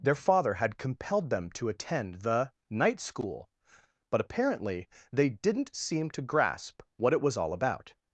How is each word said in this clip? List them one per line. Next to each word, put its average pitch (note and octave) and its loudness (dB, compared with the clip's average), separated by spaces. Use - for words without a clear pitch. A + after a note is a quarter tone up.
Their C#3+ 4
father D#3 4
had A2 0
compelled C#3+ -2
them F#2 -2
to - -4
attend G2+ -4
the A#2 0
"night D3+ 2
school," - -8
but A2 2
apparently G#2 -2
they C#3+ 4
didn't G#3 -2
seem D#3 -4
to D3 -8
grasp B2 -2
what B2 4
it D#3 4
was C3 2
all E2 0
about. F#2+ -4